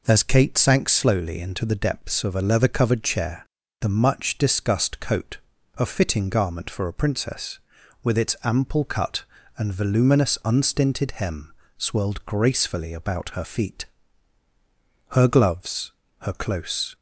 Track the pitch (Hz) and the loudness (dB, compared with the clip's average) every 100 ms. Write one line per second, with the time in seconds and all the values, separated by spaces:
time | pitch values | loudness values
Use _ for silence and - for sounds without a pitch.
0 | - 110 - 131 139 - - 135 - - | 6 4 6 4 4 2 4 4 2 2
1 | 131 98 85 82 87 92 113 104 101 - | 2 2 -2 -6 -6 -4 -2 0 -2 -4
2 | - - 104 92 98 113 123 - 120 120 | -6 -4 -2 -2 2 2 2 2 2 2
3 | - - 80 82 - _ _ _ 104 101 | 0 -4 -6 -8 -18 _ _ _ -2 2
4 | 127 - - - 135 - - 98 - - | 2 0 -6 -2 0 0 -2 -2 -2 -6
5 | - 101 - - _ _ _ - 117 - | -4 -4 -4 -16 _ _ _ -6 -4 0
6 | 185 113 95 110 92 85 - - 90 - | 0 0 0 0 -2 -4 -10 -6 -6 -2
7 | 147 131 - - - - _ _ _ _ | -2 -2 -8 -10 -12 -14 _ _ _ _
8 | 120 110 113 - 123 120 135 151 143 - | 0 0 0 -2 0 0 0 -2 -2 -4
9 | - - - - - - 107 92 101 107 | -4 -6 -12 -20 -20 -6 -6 -2 0 4
10 | 127 143 139 - 110 123 139 - 139 - | 4 4 2 -2 0 2 2 0 0 0
11 | 135 - 92 76 78 - _ _ - 110 | -6 -4 -6 -6 -14 -20 _ _ -4 -2
12 | 101 101 - 104 123 131 - 87 82 82 | -2 -4 -4 0 2 2 -4 -4 -6 -6
13 | 101 87 - - 80 - 104 - - _ | -4 -4 -6 -8 -6 -4 -4 -6 -18 _
14 | _ _ _ _ _ _ _ _ _ _ | _ _ _ _ _ _ _ _ _ _
15 | _ 131 127 135 101 85 - - - _ | _ 4 6 6 4 0 -8 -10 -10 _
16 | _ _ - - - 92 - - - - | _ _ -10 -6 -4 -4 -4 -8 -8 -10